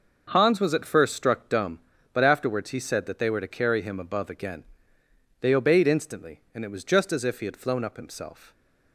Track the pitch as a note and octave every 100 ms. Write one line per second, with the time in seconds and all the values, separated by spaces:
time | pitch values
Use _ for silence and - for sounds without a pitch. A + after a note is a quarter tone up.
0 | _ _ - F3+ A3 G#3+ F#3+ D3+ - D#3+
1 | C#3 - C3 A#2 _ A#2 F#2+ D#2+ _ _
2 | _ B2 C3 D3 B2+ G#2 G2+ C3 - A2
3 | F#2 F#2 A2+ G#2+ F#2+ - A#2+ A2+ G2 F#2+
4 | F2 G2+ F#2+ F2 G2 E2 - - _ _
5 | _ _ _ _ B2 C3+ B2+ F3 C#3+ D3+
6 | - G#2 E2 - _ A2+ A2 G2 - F#3+
7 | F#3 D3 B2 - G2+ - B2+ B2+ A2 -
8 | D#2 - D#2+ - - _ _ _ _